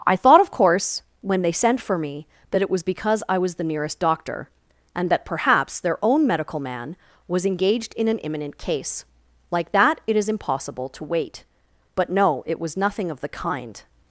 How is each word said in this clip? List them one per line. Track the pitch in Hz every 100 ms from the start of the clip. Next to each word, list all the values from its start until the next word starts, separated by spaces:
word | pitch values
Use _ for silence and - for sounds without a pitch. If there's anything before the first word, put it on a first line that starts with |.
| -
"I |
thought | 185 254 330
of | 381
course | - 185 180 - - _ _
when | 196 190
they | 170
sent | 165 233 247
for | -
me | 180 147 147 - _ _
that | 196
it | 196
was | 185
because | 190 180 214 214 -
I | 185
was | 180
the | 170 160
nearest | 151 151 -
doctor, | 165 160 - - - _ _ _ _
and | - 180
that | 170 -
perhaps | 165 - 202 - -
their | 175 -
own | 214 285
medical | 285 160 156 156
man | 135 123 120 180 _ _ -
was | 180
engaged | 190 180 185 226 226
in | - 220
an | 226
imminent | 151 151 147 -
case | - 151 - - - _ _ _ _
like | 175 170
that | 196 240 320 -
it | 214
is | 202
impossible | 220 - 139 - - 131
to | -
wait | 151 165 143 - - _ _ _ _
but | - 175
no, | 190 196 131 -
it | 165
was | 165
nothing | 190 202 208 180
of | 139
the | 147
kind. | - 180 143 120 104 - _ _